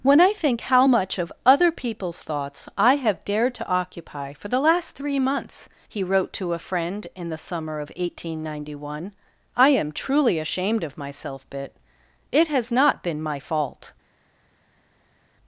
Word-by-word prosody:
When 280 +3 +7
I 370 +4 +7
think 290 - 0
how 255 0 +5
much 230 -8 +3
of 170 -2 -3
other 280 +8 +7
people's 215 - -5
thoughts 140 -2 -6
I 255 +4 +6
have 225 -9 -1
dared 225 +5 +1
to - - -6
occupy 170 -6 -3
for 155 +7 -11
the 250 +4 +1
last 325 +3 +2
three 280 -1 -2
months,'' 270 +2 -2 0.2
he 205 - -4
wrote 190 0 +1
to 175 -3 -2
a 170 - -7
friend 180 +3 -3
in 175 -2 -7
the 160 - -4
summer 155 -2 -5
of 145 - -8
eighteen 170 -2 -5
ninety 150 -1 -7
one, 150 +7 -7 0.5
'I 255 +2 +9
am 205 - +3
truly 270 - +2
ashamed 185 +6 -1
of 145 -3 -7
myself; 140 -2 -9
bit 140 0 -8 0.6
it 330 +1 +5
has 255 -5 0
not 270 +4 +4
been 165 -4 -2
my 150 -2 -3
fault. 150 -2 -4
185 Hz, 170 wpm, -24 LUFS, 155-255 Hz, 0.6 s, I